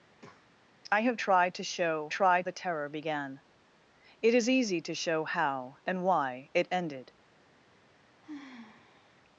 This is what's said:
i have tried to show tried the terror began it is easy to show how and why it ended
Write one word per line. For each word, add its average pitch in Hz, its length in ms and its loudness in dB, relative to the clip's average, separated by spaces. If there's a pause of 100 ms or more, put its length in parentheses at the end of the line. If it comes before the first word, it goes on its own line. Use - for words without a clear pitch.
(920)
i 208 100 4
have 233 160 0
tried 180 380 4
to 190 100 -8
show 156 480 -2
tried 185 380 4
the 185 100 -6
terror 156 340 -4
began 143 540 -6 (800)
it 226 120 4
is 240 160 4
easy 233 340 2
to 170 120 -8
show 156 300 -2
how 139 600 -2
and 185 200 -2
why 139 480 0
it 175 180 2
ended 160 400 -4 (2250)